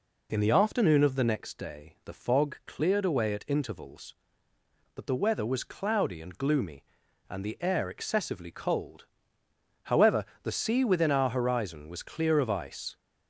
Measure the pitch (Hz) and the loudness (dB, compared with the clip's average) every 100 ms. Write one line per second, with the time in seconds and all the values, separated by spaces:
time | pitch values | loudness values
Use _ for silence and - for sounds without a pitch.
0 | _ _ _ 107 104 139 214 - 196 151 | _ _ _ 0 4 4 4 2 4 6
1 | 143 131 117 107 - - 87 73 78 _ | 4 2 0 0 -6 -10 -10 -10 -16 _
2 | - - - 131 151 - - - 160 202 | -14 -8 0 2 0 -6 -16 -2 0 0
3 | 190 135 110 104 - 147 135 82 71 73 | 0 0 0 -2 -2 -2 -2 -8 -10 -14
4 | - _ _ _ _ _ _ _ _ - | -18 _ _ _ _ _ _ _ _ -12
5 | - 131 208 175 110 127 - - 202 220 | -4 0 2 0 0 -2 -4 -6 -2 0
6 | 151 85 82 - 139 151 90 69 _ _ | 0 -2 -10 -4 0 2 0 -6 _ _
7 | _ _ _ 95 101 - 175 175 92 92 | _ _ _ -6 -4 -2 -2 0 -2 -6
8 | - 214 - 90 85 - - 139 76 80 | -2 -2 -2 -8 -8 -6 -2 -2 -2 -16
9 | - _ _ _ _ _ _ _ - 127 | -20 _ _ _ _ _ _ _ 0 4
10 | 214 127 98 - 113 - - 247 254 175 | 6 4 -4 -8 -6 -4 0 0 2 2
11 | 156 139 131 123 123 123 101 80 76 85 | 4 2 2 0 0 0 -2 -6 -10 -12
12 | - - 160 156 117 95 71 - - - | -12 -4 2 2 2 -2 -4 -10 -14 -14
13 | _ _ | _ _